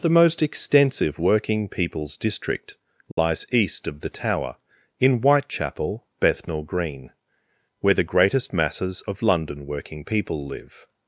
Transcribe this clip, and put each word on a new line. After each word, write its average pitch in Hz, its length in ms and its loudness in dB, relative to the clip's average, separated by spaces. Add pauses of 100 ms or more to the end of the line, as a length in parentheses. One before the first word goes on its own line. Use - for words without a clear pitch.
The 170 80 0
most 170 320 4
extensive 139 760 2
working 107 480 2
people's 80 500 -4
district - 560 -4 (340)
lies 82 440 -2
east 113 340 0
of 76 160 -8
the 78 80 -4
Tower 78 460 -4 (440)
in 127 200 4
Whitechapel 110 840 0 (140)
Bethnal 80 460 0
Green, 76 480 -4 (680)
where 98 140 4
the 90 160 0
greatest 98 420 2
masses 90 540 -2
of 101 140 -8
London 80 460 0
working 73 380 -8
people 82 420 -4
live. 60 400 -12 (200)